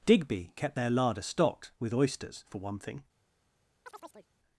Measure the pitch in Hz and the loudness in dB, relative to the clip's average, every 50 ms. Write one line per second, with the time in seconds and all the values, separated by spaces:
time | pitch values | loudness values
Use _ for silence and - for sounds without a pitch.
0 | - - 226 202 147 - 117 92 87 - _ - - - - 127 120 120 120 127 | 8 8 6 6 6 -2 -4 -6 -6 -12 _ -6 -6 -4 -4 -2 0 0 2 2
1 | 127 120 107 104 - - - - 170 127 - _ - - _ _ 123 113 120 123 | 2 2 0 -2 -8 -8 0 2 2 2 2 _ -18 -20 _ _ -6 -2 2 2
2 | 143 131 - - - - - - - _ - 101 92 101 101 101 - - 117 139 | 2 2 0 -6 -12 -14 -14 -18 -18 _ -12 -10 -8 -8 -8 -8 -10 -10 -12 -12
3 | - _ _ _ _ _ _ _ _ _ _ _ _ _ _ _ _ 494 415 - | -16 _ _ _ _ _ _ _ _ _ _ _ _ _ _ _ _ -20 -20 -20
4 | - 285 _ 214 - _ _ _ _ _ _ | -20 -20 _ -20 -20 _ _ _ _ _ _